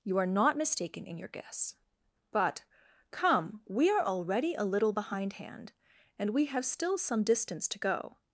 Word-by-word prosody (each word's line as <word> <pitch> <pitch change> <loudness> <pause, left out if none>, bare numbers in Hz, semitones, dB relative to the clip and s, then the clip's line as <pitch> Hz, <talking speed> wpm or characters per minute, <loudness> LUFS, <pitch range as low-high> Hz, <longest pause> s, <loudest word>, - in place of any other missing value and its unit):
"You 190 -2 -1
are 190 - +3
not 210 +12 +4
mistaken 300 - -2
in 170 - -10
your 185 - -10
guess. - - -6 0.6
But, - - +1 0.5
come, 215 - +2
we 265 - +3
are 410 -2 +4
already 195 - 0
a 210 - -2
little 205 +2 +2
behindhand, 200 -1 -6 0.5
and 205 +1 -1
we 285 +6 +3
have 265 -3 -2
still 335 +9 0
some 235 - 0
distance 230 +1 +1
to - - -5
go." - - -2
215 Hz, 165 wpm, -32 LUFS, 195-300 Hz, 0.6 s, not